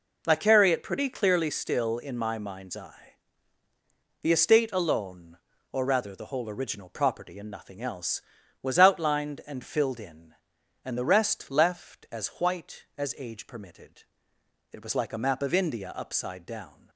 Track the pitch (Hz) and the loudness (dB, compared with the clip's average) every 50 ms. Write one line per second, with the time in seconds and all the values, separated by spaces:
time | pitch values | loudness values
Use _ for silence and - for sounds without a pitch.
0 | _ _ _ _ _ - 156 - - 208 220 214 196 185 165 151 - - 185 262 | _ _ _ _ _ 2 2 4 6 6 8 8 8 6 4 0 0 -4 -2 -2
1 | 285 262 - - - 190 185 175 165 151 - - - - 147 123 117 113 113 120 | -2 -4 -2 2 4 4 4 4 2 0 -2 -4 -4 0 0 2 2 2 0 -2
2 | 131 143 123 120 113 110 113 110 104 101 95 95 95 92 - 107 95 80 - - | -4 -6 -4 -2 -2 -2 -2 -2 -4 -6 -8 -8 -10 -10 -10 -12 -12 -14 -18 -20
3 | - - _ _ _ _ _ _ _ _ _ _ _ _ _ _ _ _ _ _ | -20 -20 _ _ _ _ _ _ _ _ _ _ _ _ _ _ _ _ _ _
4 | _ _ _ _ - 160 165 165 - - 220 233 233 220 - 185 175 160 139 117 | _ _ _ _ 0 2 2 2 6 6 6 6 6 2 -2 0 2 2 0 0
5 | 101 92 90 90 85 85 82 _ _ _ _ _ _ _ - 131 131 127 135 127 | -2 -6 -10 -14 -16 -20 -20 _ _ _ _ _ _ _ -2 -2 2 2 2 0
6 | 120 104 95 - 107 - 139 131 120 107 104 107 131 120 - 101 95 90 _ - | 0 -4 -10 -10 -8 -6 -4 -4 -4 -4 -4 -4 -6 -6 -6 -10 -12 -16 _ 0
7 | 143 131 - - - - 87 101 104 107 104 90 - - 95 95 120 127 98 90 | 0 0 0 -2 -14 -12 -12 -10 -10 -10 -10 -12 -12 -14 -10 -6 -6 -6 -6 -6
8 | 87 - - - _ _ _ _ _ _ _ _ - 131 131 165 185 196 180 - | -6 -6 -6 -6 _ _ _ _ _ _ _ _ -4 -2 6 8 8 8 8 4
9 | 160 151 147 147 147 147 143 131 - - 143 127 - - - 151 143 135 127 117 | 0 0 0 0 -2 -4 -8 -10 -10 -8 -8 -8 -8 -4 0 0 0 0 -2 -6
10 | 104 87 78 80 82 80 _ _ _ _ _ _ _ _ _ _ _ 127 120 123 | -10 -14 -14 -18 -20 -20 _ _ _ _ _ _ _ _ _ _ _ -4 -4 -2
11 | 127 143 185 214 214 - - _ - - 135 143 160 180 180 - - - - _ | 2 4 4 4 4 0 -4 _ -8 -2 4 4 4 4 2 -6 -16 -20 -20 _
12 | - _ - 113 107 - - - 175 175 185 175 - - - - _ _ _ - | -16 _ -8 -8 -8 -8 -4 -2 -2 0 0 -2 -10 -16 -20 -20 _ _ _ -6
13 | 143 135 - - 135 117 113 101 - - - 113 101 90 - - 78 73 _ - | -4 -4 -4 -8 -8 -10 -10 -12 -14 -12 -12 -12 -12 -14 -16 -20 -20 -20 _ -20
14 | - _ _ _ _ _ _ _ _ _ _ _ _ _ - 107 107 107 - 135 | -20 _ _ _ _ _ _ _ _ _ _ _ _ _ -16 -12 -8 -4 -2 -2
15 | 117 - - 110 117 135 131 127 143 135 147 190 190 165 120 107 95 90 - - | -2 -2 -4 -2 -2 -2 0 0 -2 0 0 0 0 0 -2 -4 -6 -8 -8 -8
16 | - - - - - 101 92 92 87 - 113 110 92 73 73 - - _ _ | -8 -6 -6 -6 -6 -6 -10 -10 -10 -10 -10 -10 -10 -14 -18 -20 -20 _ _